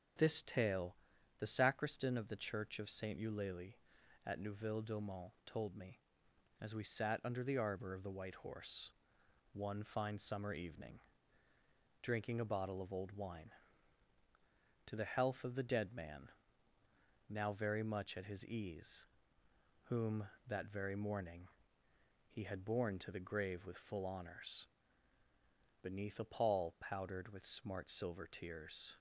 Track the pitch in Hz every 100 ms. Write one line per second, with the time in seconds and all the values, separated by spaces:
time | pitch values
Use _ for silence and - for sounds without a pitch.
0 | _ - 160 - - - 110 95 90 -
1 | - - - _ 107 - 131 - 147 -
2 | 131 123 104 107 - 107 107 - 104 -
3 | 107 85 110 104 98 90 92 - - -
4 | - - - 76 107 101 110 107 110 107
5 | 104 92 90 - - 113 104 104 92 -
6 | _ _ _ - _ _ 110 110 - -
7 | 107 113 123 123 123 135 107 98 95 95
8 | 95 95 95 - - - - - - _
9 | _ _ - - _ 101 101 101 104 113
10 | 104 104 - 101 101 82 85 71 64 -
11 | - _ _ - _ _ _ _ _ _
12 | - 117 101 117 110 101 95 95 92 95
13 | 98 101 95 85 76 - - - - _
14 | _ _ _ _ _ _ _ _ - 107
15 | 104 - 127 131 127 123 123 120 101 117
16 | 78 71 71 - _ _ _ _ - -
17 | - _ - 104 104 101 107 107 110 104
18 | 98 - 98 98 - 113 98 78 - -
19 | - - _ _ - - _ _ - 120
20 | 113 107 104 - - 104 87 101 98 98
21 | 104 104 85 87 90 - - _ _ -
22 | - _ _ - 98 98 98 117 117 95
23 | - 92 92 104 98 90 92 87 - 104
24 | 95 95 85 87 - - - _ _ _
25 | _ _ _ _ _ _ _ _ 95 95
26 | 104 - 107 - 113 98 85 - - 98
27 | 95 92 92 98 - - 104 92 - -
28 | 92 87 85 - 85 82 78 - - -